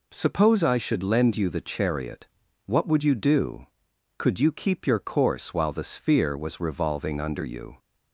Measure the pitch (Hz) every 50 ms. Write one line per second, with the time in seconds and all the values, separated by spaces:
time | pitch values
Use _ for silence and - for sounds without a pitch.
0 | _ _ - - - 151 - - 202 220 226 202 175 135 123 120 - - 117 95
1 | 92 95 110 120 123 120 107 107 101 90 78 85 - - - - 104 90 78 69
2 | 65 58 53 _ - _ _ _ _ _ _ _ _ - 104 147 - - 156 151
3 | 147 147 139 107 - 139 151 135 80 62 55 57 60 _ _ _ _ _ _ _
4 | _ _ _ _ - 131 95 98 135 160 151 - - 196 185 - - - 120 104
5 | _ - - 147 135 104 67 62 - - - 85 80 78 73 78 76 - - -
6 | _ - 156 127 85 73 71 71 76 78 - - 87 80 73 78 85 78 76 73
7 | 73 82 76 73 76 78 76 76 76 64 60 58 57 55 62 _ _ _ _ _
8 | _ _